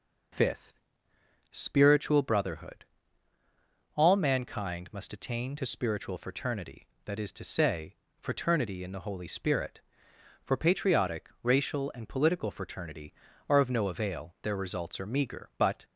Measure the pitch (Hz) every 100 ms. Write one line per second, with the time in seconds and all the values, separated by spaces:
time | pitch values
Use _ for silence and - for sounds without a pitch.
0 | _ _ _ - 104 - - _ _ _
1 | _ _ _ _ _ - - 143 143 147
2 | - 147 139 107 95 80 82 - - _
3 | _ _ _ _ _ _ _ _ _ -
4 | 160 202 151 131 127 - 98 87 90 101
5 | - 101 - 117 127 143 127 - 120 104
6 | - 92 95 - 127 110 85 - _ _
7 | - 101 104 - 95 - 147 85 80 _
8 | _ _ - - - 165 107 92 90 95
9 | 104 95 90 - 151 127 73 - _ _
10 | _ _ - _ - 131 160 190 196 139
11 | 90 82 - _ 120 135 - 143 139 127
12 | 113 131 151 175 107 - 95 - 82 78
13 | 76 _ - - - 143 127 120 101 87
14 | 107 80 82 _ 107 101 95 95 85 -
15 | 98 135 131 - 80 _ 98 - -